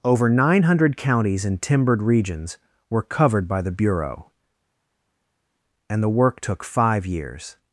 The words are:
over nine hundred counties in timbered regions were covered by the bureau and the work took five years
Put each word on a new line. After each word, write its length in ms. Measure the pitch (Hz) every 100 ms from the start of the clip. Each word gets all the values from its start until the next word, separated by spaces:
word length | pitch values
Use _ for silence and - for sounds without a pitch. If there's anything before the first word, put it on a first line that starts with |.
over 260 | 123 123 120
nine 340 | 123 143 190
hundred 340 | 170 170 156 135
counties 480 | 135 120 104 95
in 140 | 101 95
timbered 420 | - 143 127 113
regions 560 | 107 117 92 80 82 - _ _ _
were 140 | 113
covered 440 | - - 147 107 87
by 140 | 95
the 100 | 92
bureau 600 | 90 107 90 73 57 - _ _ _ _ _ _ _ _ _ _ _ _ _ _ _ _
and 160 | 107
the 60 | 107
work 300 | 110 127 -
took 240 | - 95
five 440 | - - 113 107 92
years 500 | 85 67 65 - - _